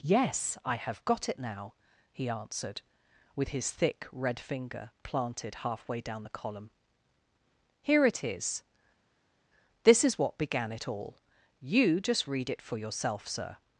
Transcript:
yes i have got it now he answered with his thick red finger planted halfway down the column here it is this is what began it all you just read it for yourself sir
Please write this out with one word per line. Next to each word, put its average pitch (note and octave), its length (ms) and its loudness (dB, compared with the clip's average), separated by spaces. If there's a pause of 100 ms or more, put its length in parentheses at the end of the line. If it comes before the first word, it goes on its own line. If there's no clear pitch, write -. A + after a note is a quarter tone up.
yes G3+ 600 2
i A#2+ 120 -2
have - 280 -8
got - 240 0
it - 80 -2
now G#2 380 -8 (340)
he B2+ 200 -2
answered G#2+ 520 -6 (540)
with C#3 140 0
his C3 240 -4
thick - 400 0
red B2+ 260 -2
finger B2 520 -8 (120)
planted C#3 520 -4
halfway A#2+ 440 -4
down A2 240 -8
the A2 80 -12
column G#2+ 400 -8 (1120)
here D4 240 6
it - 180 2
is G2 380 -4 (1200)
this A#3 180 10
is C#4 160 4
what C#3+ 200 0
began A#2+ 340 -2
it A2+ 160 -8
all G#2 320 -6 (400)
you F3+ 400 4
just A#3 260 0
read C3+ 240 -2
it - 120 -4
for - 160 -6
yourself G#2+ 500 -4
sir F#2 300 -8 (220)